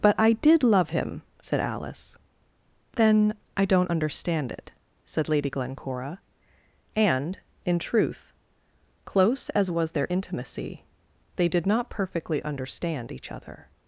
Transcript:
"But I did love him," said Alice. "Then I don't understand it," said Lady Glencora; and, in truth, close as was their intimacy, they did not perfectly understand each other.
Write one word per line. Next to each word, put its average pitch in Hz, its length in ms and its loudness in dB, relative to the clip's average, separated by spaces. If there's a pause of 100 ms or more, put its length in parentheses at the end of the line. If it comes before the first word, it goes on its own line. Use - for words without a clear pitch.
"But 208 180 6
I 226 140 4
did 311 300 4
love 202 280 4
him," - 340 -4 (180)
said - 180 -2
Alice. - 580 -6 (760)
"Then 214 440 4 (200)
I 196 80 2
don't 180 260 2
understand 156 640 -2
it," - 200 -14 (340)
said 156 200 -2
Lady 147 220 0
Glencora; 131 720 -6 (760)
and, 165 440 0 (260)
in 175 140 2
truth, - 560 -2 (720)
close 202 440 2
as 185 200 0
was 165 220 0
their 143 160 0
intimacy, - 760 -6 (520)
they 175 120 2
did 170 180 0
not 226 240 0
perfectly - 520 -4
understand 139 680 -6
each - 180 -12
other. - 400 -14 (180)